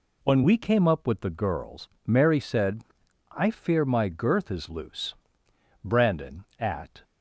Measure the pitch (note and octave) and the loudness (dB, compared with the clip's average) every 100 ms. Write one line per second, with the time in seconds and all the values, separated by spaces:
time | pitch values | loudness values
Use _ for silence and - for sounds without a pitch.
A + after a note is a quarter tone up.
0 | _ _ - C3+ C3+ A3+ - G#3+ E3+ D#3+ | _ _ 2 4 4 2 2 2 4 2
1 | - A2 G2 E2 G2+ D#2+ A1+ B1+ - _ | -2 -4 -4 -4 -2 -2 -6 -16 -20 _
2 | - A#2+ D#3 D3+ - A#2 G2 A2 - _ | 0 4 4 2 0 0 0 -2 -14 _
3 | _ _ _ - G#3+ - - D#3+ C#3 A#2+ | _ _ _ -4 -4 -2 -2 0 2 0
4 | G#2 E2 A#2 G3 - F2+ D#2 D#2+ B1+ - | 0 -2 -2 -2 -2 -8 -6 -10 -10 -10
5 | - - _ _ _ _ _ _ F#2 A#2 | -10 -12 _ _ _ _ _ _ 0 2
6 | A#2 E2 C#2 F2 - _ A2 D2+ D#2 - | 2 0 -8 -14 -20 _ -6 -6 -12 -20
7 | _ _ | _ _